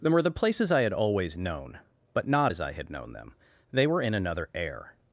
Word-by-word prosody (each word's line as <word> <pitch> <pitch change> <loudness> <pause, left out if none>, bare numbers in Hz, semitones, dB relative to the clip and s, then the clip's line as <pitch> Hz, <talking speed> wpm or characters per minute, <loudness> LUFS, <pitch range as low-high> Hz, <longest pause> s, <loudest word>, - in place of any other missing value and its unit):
There 155 +1 +3
were 170 0 +5
the 175 - +2
places 225 +2 +2
I 135 - +6
had 110 -5 +1
always 95 -6 0
known, 85 -6 -7 0.3
but - - -1
not 145 0 +4
as 85 - -4
I 70 -4 -4
had - - -11
known - - -11
them: - - -17 0.4
they 135 +2 +5
were 170 +4 +2
in 110 -2 0
another 85 -5 -3
air. - - -7
110 Hz, 235 wpm, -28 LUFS, -, 0.4 s, I